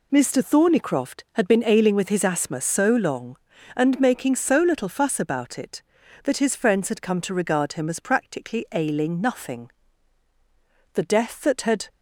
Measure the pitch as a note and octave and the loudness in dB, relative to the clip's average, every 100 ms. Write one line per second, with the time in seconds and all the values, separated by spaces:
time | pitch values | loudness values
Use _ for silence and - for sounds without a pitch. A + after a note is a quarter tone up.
0 | _ C#4 C4 C#4 - D4 F4 D#4 - D3 | _ 4 4 0 2 4 4 2 0 -4
1 | B2 - _ - G3 A#3 A#3+ A3 G#3+ G3+ | -4 -14 _ -4 2 2 6 4 4 2
2 | F#3+ G3+ F#3+ F3 - B2+ - - G3+ A#3+ | 0 0 0 -2 -6 -4 -4 0 2 2
3 | F3+ B2+ B2 B2+ _ - - - B3+ C4 | 0 -4 -8 -18 _ -20 -12 0 2 4
4 | C4+ B3+ C4+ B3+ - C4+ F4 D#4 F#3 - | 2 2 0 -2 2 2 2 0 -4 -2
5 | C#4 - E3+ C3 B2 - - - _ _ | -2 -2 -4 -6 -6 -12 -14 -16 _ _
6 | - - - C#4 C#4 - A#3+ G3 F3+ A3+ | -20 -8 -6 0 -2 0 0 0 -2 -8
7 | - F3+ - F#3 E3+ D3+ D3 - D#3 E3 | -4 -4 -2 -4 0 0 0 -4 -6 -6
8 | - C4 _ - - A3+ - - D3+ D3 | -2 -2 _ -16 -8 -8 -4 -4 -2 -2
9 | D#3 E3+ A#3+ - - A#2+ A#2+ _ _ _ | -2 -2 -4 -6 -12 -12 -14 _ _ _
10 | _ _ _ _ _ _ _ _ _ - | _ _ _ _ _ _ _ _ _ -4
11 | E3 G#3+ A#3 - D#4 - A3+ A3 - _ | 0 0 0 -2 -2 0 -2 -2 -4 _